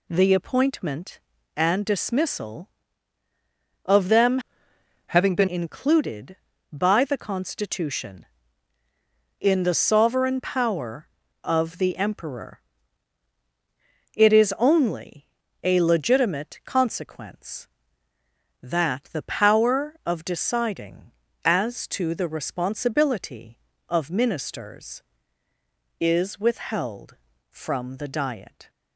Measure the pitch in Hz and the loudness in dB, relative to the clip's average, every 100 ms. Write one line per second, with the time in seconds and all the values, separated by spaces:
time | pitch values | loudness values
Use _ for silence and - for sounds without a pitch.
0 | _ 170 190 190 - 254 269 - 170 139 | _ 2 4 2 2 0 0 0 -6 -6
1 | 185 - _ _ _ - 165 190 208 202 | -10 -18 _ _ _ -2 0 0 -2 -2
2 | - 240 320 - 110 113 190 _ _ _ | -2 -2 -2 -4 -8 -10 -14 _ _ _
3 | _ _ _ _ _ _ _ _ - 202 | _ _ _ _ _ _ _ _ 2 2
4 | 185 220 240 254 - _ _ _ _ _ | 6 4 4 2 -4 _ _ _ _ _
5 | _ 175 196 180 190 180 170 - 277 320 | _ 2 4 2 0 0 -6 -4 2 2
6 | 180 104 135 180 _ _ _ 143 180 214 | 2 -8 -14 -20 _ _ _ 0 4 4
7 | 269 185 - 185 185 - 208 - 156 - | 2 -2 -4 -6 -6 -8 -8 -4 -4 -6
8 | 107 95 - _ _ _ _ _ _ _ | -10 -14 -20 _ _ _ _ _ _ _
9 | _ _ _ _ 196 190 180 170 - 214 | _ _ _ _ 2 2 2 0 2 4
10 | 226 262 262 262 - 262 240 185 120 127 | 4 2 -2 -2 -4 -2 -2 -2 -6 -8
11 | _ _ _ _ - 165 165 170 185 - | _ _ _ _ 0 0 0 0 -2 0
12 | 208 208 160 123 113 - _ _ _ _ | -4 -4 -8 -8 -10 -16 _ _ _ _
13 | _ _ _ _ _ _ _ _ _ _ | _ _ _ _ _ _ _ _ _ _
14 | _ - 214 214 208 - 262 330 247 123 | _ 4 8 8 4 2 4 4 2 -2
15 | 113 139 _ _ _ _ 185 185 170 170 | -8 -18 _ _ _ _ 0 4 4 2
16 | 147 262 226 147 147 - - 262 254 - | 4 2 2 -2 -8 -16 -2 0 0 -2
17 | 151 - 107 - - - - _ _ _ | -12 -12 -14 -16 -16 -16 -18 _ _ _
18 | _ _ _ _ _ _ 127 175 160 131 | _ _ _ _ _ _ -4 0 0 -2
19 | - 156 - - 208 220 233 262 302 320 | -6 -8 -6 2 4 4 2 0 -4 _
20 | - 170 165 175 - 240 233 190 101 101 | -4 -4 -4 -6 -2 -2 -2 -6 -12 -16
21 | 87 _ _ _ - 180 226 240 - - | -20 _ _ _ 0 2 0 -6 -10 -4
22 | 165 165 175 156 - - 180 226 240 226 | -4 -2 -4 -4 -8 -4 -4 -2 -2 0
23 | 302 220 - 113 107 - _ _ _ 170 | 0 0 -6 -14 -16 -20 _ _ _ -2
24 | 147 185 247 151 - - 104 98 - - | 0 0 0 -2 -6 -12 -12 -16 -18 -18
25 | _ _ _ _ _ _ _ _ _ _ | _ _ _ _ _ _ _ _ _ _
26 | 165 170 190 - 220 233 - 202 127 101 | 0 2 -2 0 -2 -2 -6 -4 -4 -8
27 | 113 - _ _ _ - - 135 127 131 | -16 -20 _ _ _ -14 -4 -4 -4 -8
28 | 143 147 135 110 - _ - _ _ | -8 -4 -4 -6 -14 _ -20 _ _